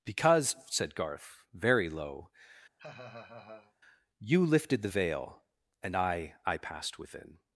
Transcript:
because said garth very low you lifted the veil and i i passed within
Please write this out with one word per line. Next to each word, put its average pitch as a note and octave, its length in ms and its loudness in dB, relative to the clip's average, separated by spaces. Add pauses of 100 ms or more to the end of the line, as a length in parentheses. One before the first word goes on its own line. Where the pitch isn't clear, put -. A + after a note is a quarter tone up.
because D#3 520 4 (100)
said - 300 -4
garth - 580 -6
very G#2 340 2
low D2+ 440 -8 (1900)
you D#3+ 260 4
lifted D3+ 360 2
the G#2 80 -4
veil F2 580 -2 (380)
and F#2+ 120 -6
i F2 420 -2 (100)
i F2 100 0
passed - 420 -10
within D#2 400 -16 (180)